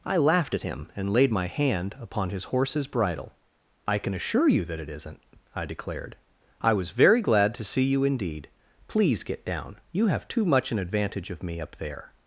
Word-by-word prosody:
I 190 - 0
laughed 160 +1 +4
at - - -1
him, 75 +5 -7
and 100 0 -3
laid 125 +1 +5
my 90 -4 0
hand 100 -6 -1
upon 105 -5 -4
his 95 -2 -5
horse's 135 +2 0
bridle. 90 - -2 0.5
"I 105 0 +2
can 100 -1 -3
assure 250 - +2
you 105 - +5
that 80 -1 -6
it 75 -1 -8
isn't," 75 0 -10 0.3
I - - -3
declared. - - -8 0.4
"I 115 -1 +5
was 90 -4 -2
very 220 - +7
glad 105 - +4
to 110 - -6
see 130 +6 +1
you 135 0 +2
indeed. 95 - -2 0.4
Please 165 - +2
get - - -7
down, - - -6
you 210 +5 +2
have 180 - -1
too 230 -5 0
much 130 -6 +3
an 110 - 0
advantage 100 0 -2
of 90 - -8
me 85 -1 -5
up 80 - -9
there." - - -9
110 Hz, 205 wpm, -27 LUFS, 90-135 Hz, 0.5 s, very